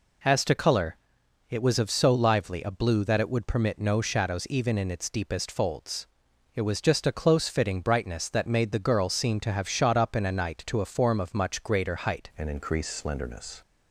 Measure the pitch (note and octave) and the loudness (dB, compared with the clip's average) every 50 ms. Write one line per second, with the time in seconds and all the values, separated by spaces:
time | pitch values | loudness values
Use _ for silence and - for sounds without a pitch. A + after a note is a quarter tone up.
0 | _ _ _ _ - C#3 C#3 B2+ - - C#3 - - E3+ C3+ G2+ E2+ D#2+ - _ | _ _ _ _ 2 2 2 4 4 2 0 4 4 4 4 4 2 -2 -6 _
1 | _ _ _ _ _ _ _ _ _ _ B2 A2+ A#2 B2+ A2+ - A2 - - - | _ _ _ _ _ _ _ _ _ _ -6 0 2 2 2 2 0 0 0 4
2 | - C3+ B2 B2+ A#2 A2+ A2 G#2 F#2 - F2+ E2 D#2 G2+ F#2+ _ A#2 A#2+ A#2 G#2 | 4 4 4 6 4 4 4 2 0 -2 -8 -6 -6 -6 -6 _ 2 2 2 2
3 | G2+ F#2+ A2 G#2+ A2 - B2 A#2+ - - - A#2+ A2 G#2+ F2+ - G2+ G#2 G#2 A2+ | 2 2 2 2 2 0 -2 -4 -2 -2 0 2 2 0 0 0 0 0 2 2
4 | A2 - - A2+ F#2+ F2+ F2 F2+ - - C#3+ C3 A2+ B2 A2+ G#2 G2 F#2 F2 - | 0 0 0 0 0 0 -2 -6 -6 -4 -4 -2 0 0 0 0 0 -2 -4 -6
5 | - - - A2 G2 _ - F2+ - - - - A2 F2 D2+ - _ - - - | -8 -6 -4 -6 -4 _ -4 -4 -4 -6 -2 -2 0 0 -2 -6 _ -8 -8 -8
6 | - _ _ _ _ _ _ _ _ _ _ B2 G#2+ G#2+ G#2 - - E3 D3 - | -10 _ _ _ _ _ _ _ _ _ _ -4 -2 -2 -2 2 2 2 2 2
7 | - C#3+ - - - E3 D#3+ D#3+ - - - - A2+ G2 F#2 F#2 F2 A#2 A#2 A#2+ | 0 -2 -4 2 4 4 4 4 2 -2 0 0 0 0 -2 -2 2 2 2 2
8 | - F#2 E2+ D#2+ - - - A#2 - A2+ A#2 A#2 A#2 G#2 A2 G#2+ F#2+ C3+ A#2+ G#2 | 0 -4 -6 -6 -6 -2 -2 -2 0 0 0 0 0 0 -2 -2 0 2 2 2
9 | F#2 F#2 - - - A#2+ G#2+ G#2 - A2+ F#2+ G2+ F#2 - - - C#3+ B2 A2+ A#2 | 2 0 -2 -2 0 0 -2 0 -2 -2 -2 -2 -4 -4 0 2 2 4 4 2
10 | A#2 - - A#2 G2+ F#2+ F#2+ F#2+ F2 E2+ E2 - - - - A2 F#2+ - - - | 2 0 0 -2 -2 0 0 -2 -2 -4 -6 -10 -8 -4 -2 -2 -2 -2 0 0
11 | B2+ A#2 A2+ G#2 F2+ - - G2+ F#2 F#2 - - _ - A2 G2 F#2 F2+ F2 E2+ | 2 2 2 0 -2 -2 -2 -2 -2 -2 -2 -8 _ 0 0 0 0 -2 -4 -2
12 | - A2 F2 - - - _ - D#2 D#2 D2 C#2+ - - D#2+ D#2+ D#2 - - - | -2 -4 -4 -4 -10 -18 _ -6 -4 -4 -4 -6 -2 -2 0 0 0 -4 -8 -8
13 | - D#2 D2 C#2 C2 A#1+ A1+ G#1 - - - - _ _ _ _ _ _ | -6 -6 -4 -4 -6 -8 -8 -12 -14 -16 -16 -18 _ _ _ _ _ _